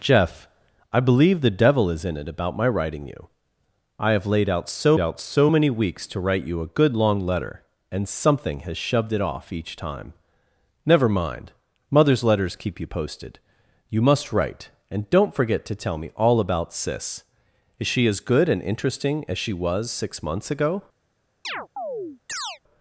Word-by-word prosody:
Jeff, - - +3 0.4
I 120 - +4
believe 145 +9 +5
the 120 -3 +4
devil 110 0 +4
is 80 -1 -6
in 85 -5 -4
it 75 - -9
about 85 +3 -5
my 110 +4 +2
writing 80 - -2
you; - - -17 0.7
I 110 +1 +3
have 105 -2 0
laid 105 0 +2
out 85 -2 -1
so 155 0 +4
out - - -2
so 145 +1 +3
many 150 -2 +4
weeks 110 -8 -2
to 95 - -7
write 95 -1 0
you 85 0 -4
a 80 - -6
good 150 - +3
long 105 -2 +3
letter, 90 -1 -4 0.3
and 100 +2 -3
something 130 - +1
has - - -9
shoved 115 -2 -1
it 105 - 0
off 100 - -5
each 85 -3 -8
time. - - -9 0.7
Never 150 -7 +6
mind, 85 - -3 0.4
mother's 140 -4 +5
letters 105 -5 +2
keep - - -8
you - - -6
posted. 75 -2 -8 0.5
You 110 +1 0
must 145 +2 +4
write, - - -2 0.2
and 105 +2 -5
don't 195 +3 +4
forget 125 -5 0
to 110 - -6
tell 100 -5 -5
me 80 +1 -10
all 115 +2 +4
about 90 -5 -1
Sis. - - -5 0.6
Is - - -4
she 125 -2 +3
as 100 -3 0
good - - +3
and - - +1
interesting 140 - -2
as - - -4
she 110 - -3
was 90 +7 -2
six - - -6
months 105 - -6
ago? 150 +7 -1
110 Hz, 175 wpm, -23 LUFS, 90-135 Hz, 0.7 s, Never